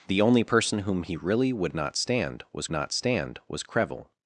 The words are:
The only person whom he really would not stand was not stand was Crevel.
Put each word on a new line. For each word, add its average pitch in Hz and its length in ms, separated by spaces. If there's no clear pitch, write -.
The 98 140
only 117 220
person 110 360
whom 95 240
he 82 120
really 113 380
would 90 200
not 73 220
stand 80 560
was - 180
not 76 220
stand 82 560
was - 160
Crevel. 71 480